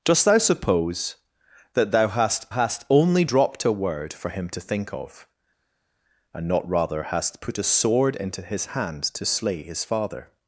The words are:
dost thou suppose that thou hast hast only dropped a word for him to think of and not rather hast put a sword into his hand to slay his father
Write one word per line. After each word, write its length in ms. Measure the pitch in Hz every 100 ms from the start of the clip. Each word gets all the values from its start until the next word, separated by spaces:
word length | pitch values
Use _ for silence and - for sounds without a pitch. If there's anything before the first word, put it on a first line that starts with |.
dost 220 | - 165
thou 140 | 214 220
suppose 760 | - 170 - 87 85 87 - - _ _ _ - _
that 180 | - 107
thou 160 | 113 107
hast 400 | 110 110 - -
hast 380 | 127 117 - -
only 360 | 139 175 180
dropped 420 | 170 147 135 -
a 80 | 120
word 400 | 101 95 76 76
for 160 | - -
him 200 | 90 87
to 100 | -
think 320 | - 104 101
of 340 | 67 - - - _ _ _ _ _ _ _ _ _ _
and 140 | 85 82
not 200 | 90 87
rather 360 | 87 82 78
hast 380 | 76 82 - -
put 180 | - 104
a 40 |
sword 520 | 101 - 113 120 135
into 260 | - 98 95
his 260 | 87 101 - 139
hand 260 | 95 76
to 220 | - -
slay 360 | - - 110 85
his 240 | 76 82
father 460 | - 110 104 62 - _